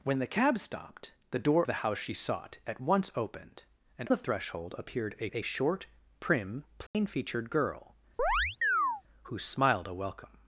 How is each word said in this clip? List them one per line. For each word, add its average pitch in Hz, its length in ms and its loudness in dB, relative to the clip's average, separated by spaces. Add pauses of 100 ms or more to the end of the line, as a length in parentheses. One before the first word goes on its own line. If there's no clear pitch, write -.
When 139 140 2
the 131 100 0
cab 254 300 4
stopped, - 540 -6 (180)
the - 80 -2
door 147 280 6
the - 200 0
house 107 120 4
she - 160 -6
sought - 540 -4
at 113 160 -6
once 185 340 4
opened, - 500 -6 (320)
and 123 120 -8
the 254 100 4
threshold 92 600 -4
appeared 110 420 -4
a 107 140 -2
a 113 100 -4
short, 160 460 0 (320)
prim, 117 440 0 (140)
plain - 300 -2
featured 117 420 -4
girl, 123 460 -2 (1300)
who - 140 -8
smiled 120 480 2
a 90 80 -6
welcome. - 540 -8